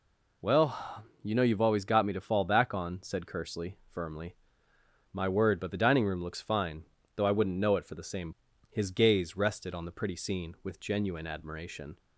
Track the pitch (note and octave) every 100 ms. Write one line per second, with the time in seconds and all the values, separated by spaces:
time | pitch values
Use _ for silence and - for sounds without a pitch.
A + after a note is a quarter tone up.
0 | _ _ _ _ G2 C#3+ D3+ - - -
1 | - _ G#2 A2+ B2 G2+ A2+ G#2+ F#2+ A2
2 | G2+ F#2+ - G#2+ F2+ G#2+ B2 G2 F2 F2+
3 | - F#2+ E2+ F2 E2 E2+ F2 - _ -
4 | E2 D#2 E2+ _ _ _ _ _ _ _
5 | _ F#2 F#2+ F#2+ A2 F#2 F2+ F2+ A2+ C#3
6 | G#2 F2+ E2+ - - A2 F2 D#2 - _
7 | _ - G2+ G#2 G2 F#2 G#2 G2 - E2
8 | - G2 E2+ - _ _ _ - G2 F#2
9 | A2+ G2+ E2+ F#2+ G#2 - F#2 E2+ E2+ -
10 | G#2 F2 - F#2+ E2+ F2+ F#2+ - - G#2
11 | G2+ E2 D#2+ D#2 D#2 D#2 E2+ - D2 -
12 | _